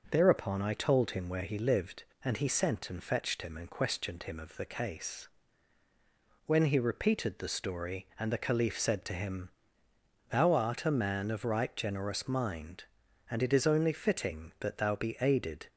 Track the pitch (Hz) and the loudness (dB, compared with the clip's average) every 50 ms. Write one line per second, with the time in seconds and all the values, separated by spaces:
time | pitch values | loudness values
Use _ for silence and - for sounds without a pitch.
0 | _ - - 151 180 190 - - - 104 98 98 101 104 110 - - - 139 131 | _ 0 2 6 6 6 6 4 2 -2 -2 0 0 -2 -2 0 2 4 4 4
1 | 120 - - 95 90 87 90 92 92 - 107 101 110 131 127 101 87 87 - - | 4 2 -2 -6 -4 -4 -4 -4 -4 -4 -4 -2 2 2 2 2 0 -4 -12 -16
2 | - _ _ _ - 131 113 - 143 135 - - - 165 113 - - - 92 85 | -18 _ _ _ -4 -2 0 0 0 0 0 2 2 0 0 -2 -6 -8 -10 -10
3 | - - 127 120 - - - - - 82 80 80 85 - - - 131 - - - | -4 -2 -2 -2 -2 -4 -6 -4 -6 -10 -8 -10 -12 -12 -4 -4 -2 -2 -2 -4
4 | - - 85 82 - - 82 80 80 80 - - 95 - - - 123 104 82 78 | -6 -8 -8 -8 -8 -8 -8 -8 -10 -12 -8 -10 -10 -8 -4 -4 -4 -4 -4 -8
5 | - - - - - - _ _ _ _ _ _ _ _ _ _ _ _ _ _ | -10 -10 -10 -10 -14 -18 _ _ _ _ _ _ _ _ _ _ _ _ _ _
6 | _ _ _ _ _ _ _ _ _ - 156 160 160 147 139 135 117 120 110 - | _ _ _ _ _ _ _ _ _ 2 4 4 6 6 4 4 4 2 0 2
7 | - 208 220 - - 107 90 - - 90 - - - 101 92 85 85 87 95 92 | 2 2 2 2 0 -4 -4 -4 -6 -6 -6 -4 -4 -4 -4 -4 -4 -4 -4 -6
8 | - _ - - 113 110 117 - - - 123 117 120 110 - - - - 107 95 | -8 _ -8 -4 -2 -2 -2 -2 0 0 2 2 2 2 0 0 0 0 0 0
9 | - - 98 87 104 98 95 92 90 - _ _ _ _ _ _ _ _ _ _ | -2 -6 -4 -4 -4 -4 -4 -6 -8 -10 _ _ _ _ _ _ _ _ _ _
10 | _ _ _ _ _ _ - 120 151 175 170 135 110 117 117 - - 160 151 127 | _ _ _ _ _ _ 2 4 4 6 4 4 2 0 -2 0 0 2 2 2
11 | 104 98 98 98 98 107 110 104 - 117 110 110 123 - - - - 104 98 98 | 2 2 0 0 0 -2 -2 -2 0 0 0 0 0 -2 -4 -4 -4 -2 -2 -2
12 | 98 101 98 - - - 127 131 123 104 90 80 76 80 92 - - _ _ _ | -4 -4 -4 -4 -4 -2 -2 0 0 -2 -4 -6 -10 -12 -14 -16 -18 _ _ _
13 | _ _ _ _ _ - 123 113 127 120 135 135 - 156 151 156 160 165 151 - | _ _ _ _ _ -6 -2 -2 2 4 4 4 6 6 4 4 4 2 0 2
14 | - 214 190 - - 95 80 78 82 85 - _ - 104 - - 107 104 104 101 | 0 0 0 0 -2 -4 -6 -6 -12 -14 -10 _ -6 -4 -2 0 0 0 0 0
15 | - 113 - - 127 139 139 123 - 82 76 - - - _ | -2 -6 -2 0 2 4 4 2 2 -2 -8 -8 -14 -18 _